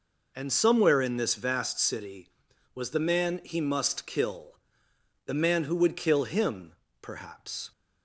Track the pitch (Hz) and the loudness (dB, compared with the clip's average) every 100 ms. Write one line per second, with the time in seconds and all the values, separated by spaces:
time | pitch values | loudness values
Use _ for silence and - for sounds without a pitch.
0 | _ _ _ - 139 - 220 240 190 143 | _ _ _ -10 -2 2 4 6 6 6
1 | 127 120 117 - 123 127 117 - - 117 | 2 0 -2 -2 -2 -2 -2 -2 -2 -2
2 | 104 98 87 _ _ _ _ 127 123 156 | -8 -14 -18 _ _ _ _ -8 -4 0
3 | 160 175 175 180 - 165 147 143 127 - | 2 2 0 -4 -4 -2 0 0 -2 -4
4 | - 156 117 90 76 _ _ _ _ _ | -4 -2 -2 -4 -14 _ _ _ _ _
5 | _ _ - 143 165 175 143 170 175 175 | _ _ -6 0 0 0 0 2 0 2
6 | 160 143 117 185 190 98 85 _ _ _ | 2 2 2 0 0 -2 -14 _ _ _
7 | - 90 85 80 - - - _ _ _ | -14 -12 -14 -16 -12 -12 -12 _ _ _